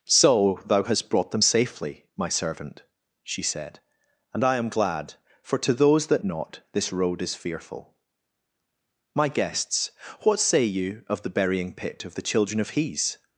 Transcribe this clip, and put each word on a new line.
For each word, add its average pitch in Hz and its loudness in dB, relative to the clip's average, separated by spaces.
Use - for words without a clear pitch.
"So 101 6
thou 101 4
hast - -2
brought 92 0
them 110 0
safely, 107 0
my 87 -4
servant," 78 -6
she - -8
said, 76 -8
"and 110 0
I 131 2
am 117 -4
glad, 87 -2
for - -2
to 131 0
those 147 4
that - 2
not 85 -6
this - -2
road 90 0
is 87 -6
fearful. - -10
My 147 2
guests, - -2
what 214 4
say 143 2
you 98 -2
of 104 -4
the 95 -6
burying 92 0
pit - -8
of 90 -12
the 95 -4
Children 107 0
of 104 -2
Hes?" 147 -4